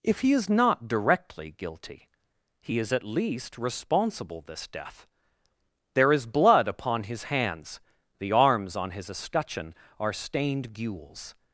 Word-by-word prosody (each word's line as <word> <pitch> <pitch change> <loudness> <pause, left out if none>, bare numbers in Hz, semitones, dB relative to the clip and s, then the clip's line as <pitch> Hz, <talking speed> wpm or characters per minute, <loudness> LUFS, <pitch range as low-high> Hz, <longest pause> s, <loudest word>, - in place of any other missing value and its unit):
If 220 - 0
he 265 +1 +5
is 240 -8 +1
not 210 - +3
directly 105 -8 0
guilty, 80 +1 -13 0.5
he 115 - -3
is 110 0 -4
at 130 - +1
least 115 +4 -4
responsible 120 - -2
this - - -11
death. - - -13 0.9
There 130 +2 +6
is 150 -5 +3
blood 150 - +6
upon 115 -1 -3
his 115 +2 -9
hands; 105 - -3 0.4
the 100 +1 -6
arms 115 -7 +4
on 90 +1 -5
his 100 -2 -11
escutcheon 80 0 -5 0.2
are - - -2
stained 135 -5 -4
gules...." 100 - -10
115 Hz, 140 wpm, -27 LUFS, 100-140 Hz, 0.9 s, There